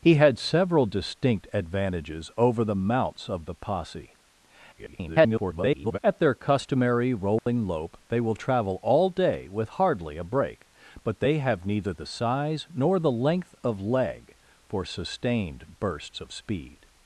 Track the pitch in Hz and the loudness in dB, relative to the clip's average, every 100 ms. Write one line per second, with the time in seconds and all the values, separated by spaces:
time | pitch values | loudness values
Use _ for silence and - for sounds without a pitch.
0 | 165 156 147 120 - 156 185 165 117 95 | 8 8 6 6 0 2 4 4 2 0
1 | - - 135 104 - 104 82 98 98 90 | -4 -2 0 0 0 -4 -2 -2 0 -2
2 | 76 80 80 - 120 117 107 98 95 123 | -6 -10 -8 2 4 4 0 2 2 0
3 | 101 - - 92 80 90 - 95 80 - | 0 -4 -8 -6 -6 -10 -6 -6 -6 -12
4 | 60 _ _ _ _ - - - - - | -16 _ _ _ _ -20 -20 -18 -16 -10
5 | 82 80 113 110 95 82 123 151 - 170 | -2 4 4 4 -2 0 0 0 -2 0
6 | 214 - 160 117 - 139 - 131 123 120 | 0 2 2 2 0 0 2 0 2 2
7 | 127 117 98 110 - 120 98 82 82 - | 0 0 0 0 0 -2 -2 -4 -6 -12
8 | _ 117 117 107 - 127 98 92 110 139 | _ -2 -2 -2 0 0 0 -2 2 2
9 | 185 180 180 78 67 101 110 - 185 113 | 2 2 0 0 -6 -6 -6 0 0 0
10 | 80 76 87 131 92 - - _ - - | -6 -8 -4 -2 -2 -6 -20 _ -20 -8
11 | 117 107 131 156 131 101 92 104 98 87 | -6 0 0 2 0 -2 -2 -2 -2 -6
12 | 76 - 117 135 147 156 - 123 147 190 | -10 -4 -2 -2 -2 -6 -8 -2 0 2
13 | 160 117 135 180 - - 123 101 98 127 | 0 2 0 0 -4 -6 -4 -4 -2 0
14 | 110 - - - _ _ _ 101 90 - | 0 -4 -16 -20 _ _ _ -6 -6 -8
15 | 85 - 123 120 90 64 - - 104 76 | -8 -4 -2 -2 -2 -8 -16 -6 -4 -4
16 | - - 76 - - 98 65 - - _ | -12 -16 -14 -14 -6 -6 -8 -20 -20 _